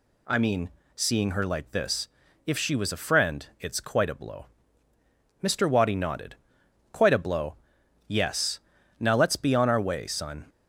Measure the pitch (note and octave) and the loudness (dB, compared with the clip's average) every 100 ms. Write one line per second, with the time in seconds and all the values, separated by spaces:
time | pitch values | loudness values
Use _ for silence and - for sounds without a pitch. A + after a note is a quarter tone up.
0 | _ _ - A#2+ A2+ F#2+ F2 - _ - | _ _ -2 0 2 0 -4 -10 _ -6
1 | - A2+ G2+ F#2 F#2+ E2+ - F#2+ C#2 - | 0 2 0 0 -2 -4 -4 -4 -2 -6
2 | - _ _ _ - D3 - C3+ G2 E2 | -6 _ _ _ -6 -4 0 -2 -2 -6
3 | - D#3+ F#2 D2 - _ F2 - - A#2+ | 2 4 4 -2 -12 _ -8 -8 -2 0
4 | F2+ C2 A1 G1+ - _ _ _ _ _ | 0 -2 -12 -14 -18 _ _ _ _ _
5 | _ _ _ _ F#3 - F3+ B2+ A2 G2 | _ _ _ _ -4 0 4 6 4 2
6 | F2+ C2 - - _ _ _ _ _ - | -2 -4 -10 -18 _ _ _ _ _ 2
7 | A3 A#2 F2+ E2+ D2+ - _ _ _ _ | 4 4 0 -4 -4 -8 _ _ _ _
8 | _ G#2 E2+ - - - _ _ _ _ | _ 0 0 -2 -4 -6 _ _ _ _
9 | A2+ A2+ E3+ - C#3+ B2 B2 A#2 F#2+ E2 | 0 2 2 2 0 2 2 2 0 -4
10 | G1+ - D2+ D2+ D#2 _ | -6 -8 -8 -12 -14 _